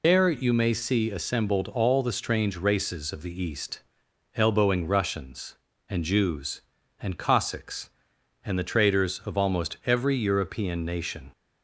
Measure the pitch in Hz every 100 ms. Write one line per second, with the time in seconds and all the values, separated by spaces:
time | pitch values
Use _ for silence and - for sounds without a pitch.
0 | 170 185 185 143 123 117 117 113 - 120
1 | 110 98 - 123 104 98 95 123 117 135
2 | 123 - - 113 104 90 98 104 - 82
3 | 73 80 87 87 87 71 - - _ _
4 | _ _ _ - 110 107 101 92 82 98
5 | 92 - 65 64 - - _ _ _ 95
6 | 80 101 95 73 67 - _ _ _ _
7 | 101 90 - 123 - - - - - _
8 | _ _ _ _ 104 92 90 117 104 98
9 | 92 - - 92 98 90 82 - - 123
10 | 135 135 101 98 92 - 98 85 82 87
11 | 85 67 67 _ _ _